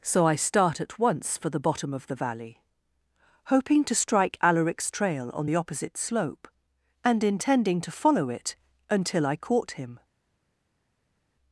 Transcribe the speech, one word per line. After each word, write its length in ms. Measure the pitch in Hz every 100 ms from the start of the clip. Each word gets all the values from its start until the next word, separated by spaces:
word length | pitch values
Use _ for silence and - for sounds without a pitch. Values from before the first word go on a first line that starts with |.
So 220 | - 190
I 100 | 160
start 460 | 151 - 214 180 143
at 160 | - -
once 400 | 233 160 - -
for 140 | 160
the 80 | 147
bottom 340 | 160 147 143
of 140 | 135 -
the 80 |
valley, 480 | 135 127 113 117 - _ _ _ _ _ _ _ _
hoping 380 | - 269 - 302
to 80 | 285
strike 440 | 233 - 208 185 -
Alaric's 480 | 175 165 165 - -
trail 400 | - 202 143 123
on 140 | -
the 140 | 147 170
opposite 400 | 165 143 160 -
slope, 500 | - 233 156 - - _ _ _ _ _
and 180 | 247 226
intending 580 | 208 196 - 269 190 180
to 100 | 165
follow 380 | - 302 269 131
it 260 | 120 - - _ _ _
until 360 | 202 180 175 143
I 100 | 151
caught 360 | - 240 -
him. 280 | - 123 120 _ _ _ _ _ _ _ _ _ _ _ _ _ _ _